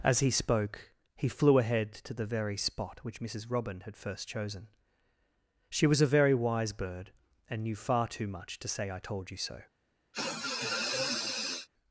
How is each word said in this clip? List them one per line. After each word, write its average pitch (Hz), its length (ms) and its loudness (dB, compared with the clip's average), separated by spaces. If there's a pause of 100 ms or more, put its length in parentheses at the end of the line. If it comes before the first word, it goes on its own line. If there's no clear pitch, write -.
As 131 160 6
he 135 120 4
spoke - 640 0 (200)
he - 120 -2
flew 139 320 8
ahead 110 340 2
to - 220 -12
the 113 100 -2
very 107 320 -2
spot - 480 -4
which 117 160 -8
Missus 113 300 -6
Robin 110 300 -2
had 104 140 -10
first - 320 -8
chosen. 104 420 -6 (1000)
She - 160 2
was 147 160 6
a 151 60 6
very 139 260 6
wise 113 400 2
bird, 92 400 -8 (340)
and 110 160 -4
knew 110 120 -2
far 117 320 0
too - 180 -6
much 95 340 -8
to - 80 -8
say, 101 220 -4
"I 92 80 -6
told 95 320 -8
you 95 80 -10
so." - 240 -8 (2250)